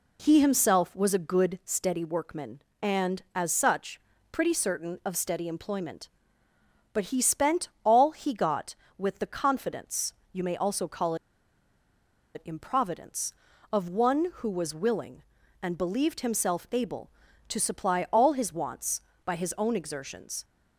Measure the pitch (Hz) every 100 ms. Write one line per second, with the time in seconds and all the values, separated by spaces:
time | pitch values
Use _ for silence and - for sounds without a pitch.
0 | _ _ - 302 285 247 220 190 175 185
1 | 202 190 156 185 185 185 - - 185 170
2 | 165 170 160 156 127 135 _ _ 208 196
3 | 185 185 - 185 170 - 262 165 - -
4 | _ _ _ - 330 330 202 170 170 180
5 | 202 175 - 165 170 165 - 202 165 92
6 | - _ _ _ _ _ _ _ _ 220
7 | 180 254 240 - 285 349 - _ 220 233
8 | 294 - 294 214 165 135 - - _ -
9 | 190 - 196 - 277 269 - - - -
10 | - _ _ 185 180 175 196 - 170 -
11 | 170 165 _ _ _ _ _ _ _ _
12 | _ _ _ - - 156 - 262 208 165
13 | - - - _ _ _ - 208 175 185
14 | 240 285 349 - 226 180 170 156 220 202
15 | 120 127 _ _ _ _ 180 170 180 220
16 | 311 - 240 214 190 175 - 240 214 147
17 | - _ _ _ _ 226 - 196 202 180
18 | 170 220 277 262 220 156 139 117 - -
19 | _ _ - 165 175 - 214 220 151 147
20 | 139 90 - - - _ _